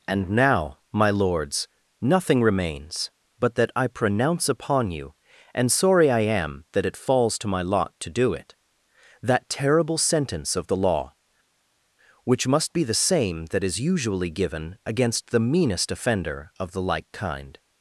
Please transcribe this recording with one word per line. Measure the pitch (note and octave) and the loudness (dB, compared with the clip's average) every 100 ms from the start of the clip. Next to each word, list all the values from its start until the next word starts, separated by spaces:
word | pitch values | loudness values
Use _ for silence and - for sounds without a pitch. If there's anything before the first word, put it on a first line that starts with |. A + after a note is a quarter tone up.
| - | -2
"And | G2 F2+ | -4 0
now, | A2 C#3 A2 D2 - _ | 2 4 4 0 -10 _
my | G#2+ G#2 | 2 2
lords, | G2+ F#2+ E2+ D2 - - _ _ _ | 4 2 0 -2 -6 -8 _ _ _
nothing | A#2 F#3 - C3 | 2 2 4 4
remains | A2 F#2+ F2 C#2+ D#2 - - _ _ _ | 4 4 -2 -6 -10 -8 -8 _ _ _
but | A#2+ | -2
that | - A#2 | 2 0
I | - B2+ | 0 -2
pronounce | - A2 G2+ C3+ E3+ - | 0 0 2 0 0 -2
upon | B2+ - C#3 G#2+ | -2 0 0 0
you | D#2 C#2 _ _ - _ | -6 -10 _ _ -20 _
(and | - B2 | -2 0
sorry | - F#3+ F#3 D3+ | 2 4 6 6
I | A#2 | 4
am | G#2+ G#2+ D2+ C#2 - | 2 0 -2 -8 -4
that | G2+ F#2 | -2 -2
it | - | -4
falls | - C3 A#2 - | 0 2 2 0
to | G#2+ | -2
my | F#2 | -2
lot | F2+ G2 E2+ _ | 0 0 -2 _
to | - | -8
do | D#2+ B2 | -2 -2
it) | D2 - _ _ _ _ _ - _ | -2 -10 _ _ _ _ _ -20 _
that | G#2+ B2+ _ | -2 -2 _
terrible | - C#3 D#3 D#3+ D#3+ | -4 0 2 0 -2
sentence | - D#3+ C#3 E2+ D2 F#2 | 0 0 -2 -6 -4 -6
of | E2 | -2
the | F#2+ | 0
law, | F#2+ D#2 C2 _ _ _ _ _ _ _ _ _ _ _ | 2 0 -4 _ _ _ _ _ _ _ _ _ _ _
which | - B2 B2+ | -2 0 2
must | C#3+ - | 0 0
be | E3+ | -2
the | C3 | -2
same | G#2+ - F3 G2+ E2 E2 | 0 0 2 0 -4 -4
that | G2 | -2
is | F#2+ E2+ | -2 -2
usually | D3+ F#3 A#2 F#2+ F2+ | -2 -2 -2 -2 -4
given | E2 F2+ D#2+ D#2+ G2+ - | -2 -4 -4 -10 -10 -6
against | A2+ A#2+ - - | 0 0 0 -2
the | A#2 | 0
meanest | A2+ E3+ D3 F2 - | 2 2 2 0 -4
offender | F#2 B2+ G#2+ D#2 C#2 D2+ _ | -2 0 0 -2 -8 -14 _
of | F2+ | -6
the | F#2+ | -4
like | F#2 D#2+ - | -2 -2 -6
kind. | - F#2 C#2 C#2 - _ _ | -8 -6 -6 -12 -20 _ _